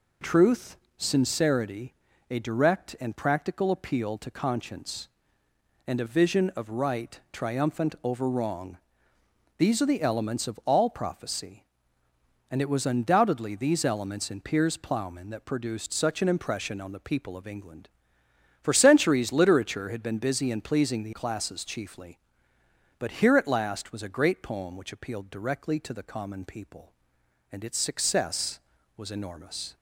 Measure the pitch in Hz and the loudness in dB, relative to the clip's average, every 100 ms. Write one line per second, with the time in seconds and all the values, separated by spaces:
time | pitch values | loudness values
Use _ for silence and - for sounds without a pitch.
0 | _ _ - 165 196 240 - - _ _ | _ _ 2 6 8 6 -4 -20 _ _
1 | - 143 123 - 156 131 104 101 123 _ | 0 2 2 2 2 2 -2 -8 -14 _
2 | _ _ _ 123 117 113 151 190 - - | _ _ _ -6 -2 4 4 4 -6 -8
3 | 120 - 143 151 - - 196 180 - 131 | -8 -2 0 0 -2 -2 0 0 -2 -2
4 | 107 107 - - 139 120 - 85 - - | -2 -6 -10 -4 -2 -2 -6 -12 -10 -12
5 | - _ _ _ _ _ _ _ - 123 | -14 _ _ _ _ _ _ _ -6 -4
6 | 117 143 170 196 185 - 110 113 139 120 | 0 4 4 4 0 -2 -6 -2 -2 -2
7 | 117 - _ - 117 123 151 - 156 - | -6 -16 _ -6 -4 0 0 0 -4 -2
8 | 123 123 131 127 113 87 92 87 _ _ | -4 -2 -2 0 -2 -6 -10 -16 _ _
9 | _ _ _ _ _ _ 180 233 285 277 | _ _ _ _ _ _ 2 4 2 2
10 | 135 113 110 120 - 107 - 147 233 - | 0 0 -2 -2 -4 -4 2 2 2 -2
11 | 98 - - - 92 101 _ _ _ _ | -8 -6 -8 -8 -8 -18 _ _ _ _
12 | _ _ _ _ _ 131 139 139 131 123 | _ _ _ _ _ -2 2 2 2 0
13 | 117 185 226 131 110 101 139 165 135 107 | 4 4 6 2 -4 -4 0 2 2 0
14 | 98 104 - 98 - 156 160 - - 123 | -4 -6 -8 -8 -2 2 2 -2 -4 -4
15 | 95 87 95 110 - 131 117 113 - - | -4 -10 -12 -12 -6 -6 -4 -6 -4 0
16 | 156 - 185 180 - 104 - 101 98 98 | 0 2 2 2 -2 -4 -4 -8 -10 -12
17 | - 143 - 90 101 101 95 80 - _ | -4 -4 -4 -12 -10 -12 -14 -20 -20 _
18 | _ _ _ _ _ _ - - 269 294 | _ _ _ _ _ _ 2 8 10 10
19 | - 131 117 135 185 151 110 101 98 117 | 6 2 2 4 6 6 4 -6 -6 -6
20 | 113 110 131 127 131 110 - 151 135 120 | -4 -2 0 0 0 -2 0 2 2 0
21 | 107 110 120 110 - 92 - - 101 - | -6 -6 -4 -4 -6 -8 -10 -8 -10 -14
22 | 87 - _ _ _ _ _ _ _ _ | -18 -18 _ _ _ _ _ _ _ _
23 | 117 - 226 277 143 120 107 98 - 110 | -8 4 6 6 4 0 0 -6 -10 -10
24 | 101 107 156 190 - 104 92 90 95 104 | -8 0 2 0 -6 -6 -6 -10 -14 -14
25 | - 110 95 101 113 139 - 156 - 110 | -10 -10 -10 -8 -6 -6 -4 -4 -4 -12
26 | - 110 101 95 92 110 98 82 - _ | -10 -10 -10 -10 -12 -14 -16 -18 -20 _
27 | _ _ _ _ _ 101 113 - - - | _ _ _ _ _ -12 -8 -4 -4 -2
28 | - 185 87 - - - _ _ _ - | 2 2 0 -4 -6 -8 _ _ _ -14
29 | 101 104 98 82 92 - - - | -8 -8 -8 -12 -12 -12 -12 -14